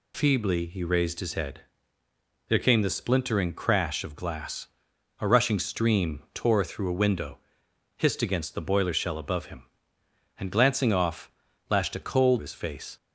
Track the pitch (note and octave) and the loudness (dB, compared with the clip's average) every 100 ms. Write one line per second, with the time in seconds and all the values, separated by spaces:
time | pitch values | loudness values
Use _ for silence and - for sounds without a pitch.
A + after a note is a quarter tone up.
0 | _ - D3 C3 G#2 F2 E2+ F2+ E2+ F2 | _ 0 2 2 2 0 0 -4 0 2
1 | E2+ - F2+ - C#2+ - _ _ _ _ | 2 -2 -6 -4 -6 -8 _ _ _ _
2 | _ _ _ _ _ A2+ - A2+ G2 - | _ _ _ _ _ 2 4 2 2 -2
3 | - C3 - G#2+ F2 D#2+ - G2+ E2 - | 0 0 2 0 0 -2 0 2 0 -4
4 | E2 D2+ F2 D#2+ D#2 - - _ _ _ | -8 -6 -6 -6 -8 -12 -14 _ _ _
5 | _ _ G2+ A#2 - G2+ - - A2+ G#2 | _ _ 4 4 4 -2 -2 0 2 2
6 | E2+ D2 _ - A#2+ A2 F2+ - F#2+ F2+ | 0 -4 _ -2 2 2 0 -2 -4 2
7 | G#2 F2 D2 C2+ _ _ _ _ _ _ | 2 2 -4 -12 _ _ _ _ _ _
8 | D3+ - G2+ F2+ D#2+ - E2 G2 F#2 E2 | -2 0 -2 -2 -4 -8 0 0 2 -2
9 | F#2 D#2 D2+ F2+ - - _ _ _ _ | -4 -6 -4 -4 -4 -16 _ _ _ _
10 | _ _ _ - G2 G#2 C3+ C3 A#2+ F#2+ | _ _ _ -10 -2 2 2 4 2 2
11 | F2 - - _ _ _ _ G2+ F#2 F#2+ | 0 -2 -18 _ _ _ _ 0 0 -6
12 | - C3 C3 B2 D2 - E2 D2 - - | -2 2 4 2 -2 -8 -8 -8 -14 -18
13 | _ | _